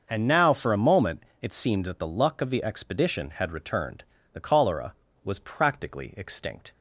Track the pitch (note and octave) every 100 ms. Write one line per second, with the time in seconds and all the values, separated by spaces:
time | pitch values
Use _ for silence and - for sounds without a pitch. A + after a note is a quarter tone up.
0 | _ A2 A#2 E3 E3+ C3+ A#2+ G#2 B2 F#3
1 | F#2+ E2 _ _ G#2+ - C3 G2+ F#2 F2
2 | D#2+ F2 D3 - C3 B2+ - - - G2
3 | E3+ - C#2+ - F2+ D#2 - G#2 C#2+ -
4 | - _ _ F2+ - D3+ A2+ D#2 B1+ -
5 | _ _ F#2+ G2 - - D3 C#3 C#2+ C#2
6 | C2 - F#2+ - - - - _